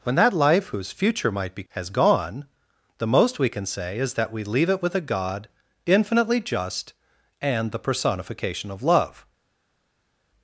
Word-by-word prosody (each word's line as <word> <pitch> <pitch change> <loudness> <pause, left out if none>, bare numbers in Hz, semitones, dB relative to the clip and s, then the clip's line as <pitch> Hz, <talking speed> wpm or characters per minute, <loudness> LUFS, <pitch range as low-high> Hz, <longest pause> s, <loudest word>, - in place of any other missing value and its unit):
When 125 +1 -1
that 245 - +6
life 170 +4 +4
whose 95 -2 -6
future 215 - 0
might 95 -2 -5
be 100 0 -10
has 90 -1 -7
gone 130 +7 +2 0.5
the 115 - -2
most 185 - +4
we 130 -3 +3
can 100 -3 -7
say 95 +2 -5
is 135 -1 -1
that 115 -1 -2
we 110 -1 -5
leave 125 - +1
it 190 -1 +1
with 175 +2 -1
a 190 - +2
God 100 - -4 0.4
infinitely 230 +5 +4
just 90 - -4 0.5
and 115 -6 -1
the - - -5
personification 100 - -3
of 95 - -10
love. - - +2
120 Hz, 165 wpm, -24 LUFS, -, 0.5 s, that